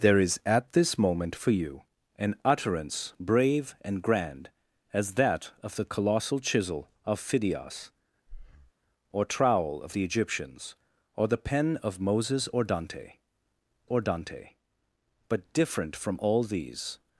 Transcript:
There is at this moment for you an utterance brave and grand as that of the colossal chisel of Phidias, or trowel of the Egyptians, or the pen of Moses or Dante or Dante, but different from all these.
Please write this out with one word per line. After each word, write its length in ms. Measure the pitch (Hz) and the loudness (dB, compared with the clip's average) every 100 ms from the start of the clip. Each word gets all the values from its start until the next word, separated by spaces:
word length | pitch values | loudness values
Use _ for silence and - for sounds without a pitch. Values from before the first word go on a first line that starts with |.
There 180 | 104 98 | 8 6
is 200 | 90 - - | 4 0 2
at 260 | 117 - | 0 2
this 240 | 170 170 - | 2 2 2
moment 380 | 98 87 85 | 2 2 -4
for 160 | - - | -2 0
you 320 | 101 78 67 _ _ _ - | 2 0 -8 _ _ _ -4
an 160 | 104 - | -2 0
utterance 680 | 131 143 113 85 73 - - _ | 2 2 0 -2 -4 -8 -10 _
brave 560 | 92 117 135 147 135 - | 2 4 4 2 -4 -10
and 180 | - 98 | -4 -2
grand 480 | 113 110 82 67 82 _ _ _ _ | 2 2 0 -8 -18 _ _ _ _
as 220 | 101 98 | -4 -2
that 380 | 101 131 82 - _ | 2 2 2 -4 _
of 140 | 107 | -10
the 100 | - | -6
colossal 540 | 104 - 101 110 - 139 | -4 0 2 2 0 -4
chisel 480 | 131 123 92 76 - _ | 0 0 0 -6 -8 _
of 140 | - 104 | -4 -4
Phidias, 720 | - 135 101 73 67 - - _ _ _ _ - - - - _ _ _ _ | 0 0 0 -2 -6 -14 -16 _ _ _ _ -14 -14 -20 -20 _ _ _ _
or 140 | 101 101 | -4 -4
trowel 580 | - 131 104 78 73 | 2 4 4 0 -6
of 120 | 76 | -6
the 120 | 104 | -2
Egyptians, 720 | 92 113 107 - 71 64 - - _ _ _ - | 0 0 -2 -4 -8 -14 -18 -18 _ _ _ -2
or 100 | 107 | 0
the 100 | 117 | 0
pen 400 | - 143 156 156 | 0 0 0 0
of 160 | 110 90 | -4 -2
Moses 480 | 98 107 113 135 - | 0 0 0 -2 -2
or 140 | 123 | -2
Dante 520 | 107 87 82 69 - - _ _ _ _ _ _ _ | 0 -2 -4 -12 -16 -20 _ _ _ _ _ _ _
or 140 | 123 | -2
Dante, 520 | 107 85 - 60 50 _ _ _ _ _ _ _ _ | 0 -2 -6 -14 -16 _ _ _ _ _ _ _ _
but 200 | 110 - | -4 0
different 420 | - 165 - 80 - | 0 0 0 -6 -6
from 220 | 104 95 | -6 -2
all 240 | 104 113 | 2 2
these. 540 | 113 98 64 58 - - _ | 0 -4 -6 -10 -12 -14 _